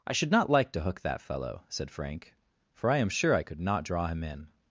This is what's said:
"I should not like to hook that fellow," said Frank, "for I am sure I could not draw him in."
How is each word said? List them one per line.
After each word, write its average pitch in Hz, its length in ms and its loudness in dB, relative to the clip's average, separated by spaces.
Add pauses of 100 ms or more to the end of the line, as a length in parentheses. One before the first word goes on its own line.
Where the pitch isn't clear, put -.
"I 127 60 -4
should 151 180 0
not 214 180 4
like 139 240 4
to 80 80 -2
hook 90 200 -2
that 69 200 -2
fellow," 62 480 -6
said 69 220 -6
Frank, 73 420 -8 (400)
"for - 160 0
I 139 80 4
am 113 120 2
sure 156 260 2
I 78 80 2
could - 160 -10
not 90 240 0
draw 85 240 -2
him 82 160 -2
in." 76 240 -8 (240)